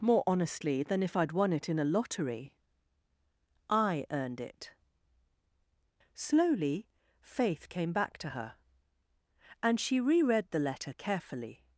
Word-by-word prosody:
"More 235 +1 +5
honestly 165 -6 +1
than 190 +6 0
if 185 -1 -3
I'd 165 -4 +2
won 190 +1 +3
it 155 +2 -3
in 165 - +1
a 150 - +1
lottery. 145 - -2 1.1
I 210 -9 +3
earned 130 -4 -4
it." - - -11 1.4
Slowly 245 - +2 0.3
faith 240 - -2
came 170 -1 -3
back 205 +2 -1
to 155 - -6
her, 115 -6 -8 1.1
and 230 0 +3
she 255 +2 +2
reread 250 - +4
the 160 - 0
letter 140 0 -3
carefully. 130 - -6
175 Hz, 125 wpm, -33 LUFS, 145-220 Hz, 1.4 s, More